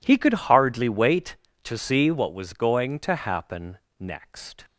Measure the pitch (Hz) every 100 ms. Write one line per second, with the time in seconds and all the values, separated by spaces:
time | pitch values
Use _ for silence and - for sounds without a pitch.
0 | - 269 302 226 - 127 135 113 120 104
1 | 117 175 - - _ _ - 117 - 135
2 | 151 160 92 90 90 95 117 123 127 147
3 | - 170 - 90 - 87 87 92 _ _
4 | 92 80 - - - - -